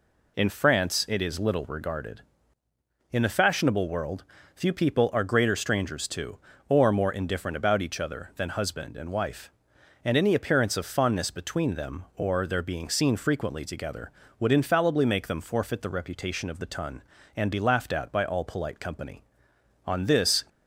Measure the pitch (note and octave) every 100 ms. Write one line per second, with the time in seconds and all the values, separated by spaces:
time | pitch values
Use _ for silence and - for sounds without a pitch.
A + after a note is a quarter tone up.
0 | _ _ _ - G2+ - D3 A2+ F2+ -
1 | - G#2+ F2+ E2 G#2+ F2+ C#2 D2+ F2 D#2
2 | A1 A1 _ _ _ _ _ _ _ _
3 | _ A#2+ A2+ - G3 F3+ D3 G2+ F2 E2+
4 | D2+ F#2+ - - - - F#3 F#3 D#3+ -
5 | A#2 A#2 G2 A#2 A#2 G#2 - G#2 F2+ D2+
6 | - - C#2 - - - _ C#3+ A#2+ G2+
7 | G2 - F2+ F#2 F#2+ D#2+ G#2 G#2 E2+ -
8 | D#2+ C2 - - F2 G#2+ G2 - - -
9 | E2 G2+ F2+ - - _ _ _ _ _
10 | B2 B2+ G3+ D#3 - D3 A2 - - -
11 | B2+ G2 E2 - - E3 D#3 D#2 C#2 D2+
12 | F#2 - G2 F#2 F#2 F2+ F2 E2+ E2+ -
13 | D3 A2 - D3 F#2+ D2 D2 - D#2+ B1
14 | A#1+ _ - _ A2+ C#3+ C3+ E3 E3+ D3+
15 | B2+ G2 - E2 - A#2+ - A#2+ F#2+ F#2
16 | F2 E2+ F#2 - F#2 E2 F2 - D2+ C2
17 | - - - - G#2 G2 A2 B2 - D#2+
18 | A#1+ G#2 G2 F2+ E2+ F#2+ D#2 - F2+ D#2+
19 | C#2+ - _ _ _ _ _ _ - F#2
20 | G2 C#3+ F2+ - - _